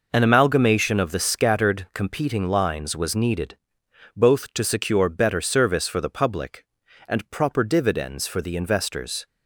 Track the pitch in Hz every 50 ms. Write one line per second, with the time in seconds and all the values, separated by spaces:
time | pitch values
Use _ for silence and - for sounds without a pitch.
0 | _ _ - 120 117 113 120 123 139 143 139 135 123 113 110 107 - - 110 101
1 | 92 78 80 90 - - - _ 127 117 107 104 113 104 98 98 92 _ _ -
2 | 101 95 - - 151 139 117 104 95 90 98 101 95 85 78 78 76 73 - 78
3 | 85 78 - 107 117 120 110 87 80 - - _ _ _ _ _ _ _ _ _
4 | - - _ 101 117 120 143 131 - - _ - 110 - - 104 - - 110 98
5 | 95 90 80 90 113 110 98 87 - - - 135 127 104 87 82 - - - 92
6 | 78 - _ - 139 131 101 82 69 - - - _ _ _ _ _ _ - -
7 | - - - 113 - _ - - 156 143 _ 139 120 107 156 170 135 110 85 76
8 | 67 67 69 67 - - - 95 78 87 85 87 90 87 107 95 - - - 67
9 | 62 60 - - - _ _ _ _